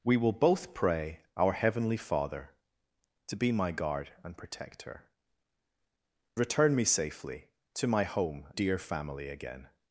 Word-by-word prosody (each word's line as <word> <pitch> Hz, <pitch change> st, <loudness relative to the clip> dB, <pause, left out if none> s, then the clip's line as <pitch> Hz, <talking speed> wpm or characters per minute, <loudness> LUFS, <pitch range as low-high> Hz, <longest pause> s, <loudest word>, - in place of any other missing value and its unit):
We 125 Hz, +1 st, +5 dB
will 115 Hz, -1 st, +3 dB
both 170 Hz, -, +3 dB
pray 80 Hz, -2 st, -1 dB, 0.2 s
our 95 Hz, +1 st, +4 dB
Heavenly 115 Hz, +2 st, +1 dB
Father 70 Hz, -10 st, -4 dB, 0.8 s
to -, -, -6 dB
be 120 Hz, 0 st, +1 dB
my 95 Hz, -6 st, 0 dB
guard 75 Hz, -3 st, -4 dB
and -, -, -13 dB
protector, -, -, -13 dB, 1.3 s
return 145 Hz, +4 st, +4 dB
me 120 Hz, -, +3 dB
safely 75 Hz, -7 st, 0 dB, 0.2 s
to -, -, 0 dB
my 105 Hz, -3 st, +3 dB
home 75 Hz, -5 st, -4 dB
dear 95 Hz, -2 st, 0 dB
family 75 Hz, -6 st, -7 dB
again. 65 Hz, -1 st, -11 dB
95 Hz, 135 wpm, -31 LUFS, 75-115 Hz, 1.3 s, We